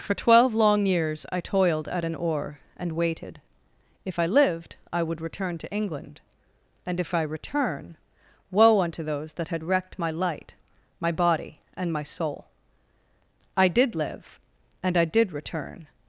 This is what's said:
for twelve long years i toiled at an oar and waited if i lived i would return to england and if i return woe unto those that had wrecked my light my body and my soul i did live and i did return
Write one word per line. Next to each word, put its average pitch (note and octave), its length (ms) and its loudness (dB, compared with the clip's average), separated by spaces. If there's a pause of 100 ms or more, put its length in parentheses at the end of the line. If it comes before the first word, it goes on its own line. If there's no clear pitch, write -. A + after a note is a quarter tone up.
for - 140 -4
twelve A#3 400 4
long G#3 320 4
years D#3+ 440 0
i F3+ 100 -2
toiled E3+ 500 2
at E3 160 -2
an E3 100 -4
oar D3+ 440 -4 (180)
and E3+ 160 -4
waited E3 480 -4 (640)
if - 120 -4
i E3+ 80 2
lived F3+ 500 2 (180)
i F3 80 0
would D#3+ 180 -2
return E3+ 380 -4
to - 120 -10
england D#3+ 520 -6 (640)
and F3+ 140 -2
if F3 140 -4
i E3+ 60 2
return E3 800 -4 (520)
woe G#3+ 300 6
unto E3 240 -2
those D3+ 300 -4
that E3 160 -6
had E3 120 -4
wrecked F3+ 360 -2
my E3 120 -2
light E3 440 -4 (460)
my E3+ 120 0
body E3+ 480 0 (160)
and F3 160 -2
my D3+ 100 -2
soul - 460 -4 (1080)
i F#3+ 100 6
did A3 260 4
live - 460 -6 (420)
and F3+ 140 0
i E3+ 80 6
did F#3 300 2
return - 560 -8 (180)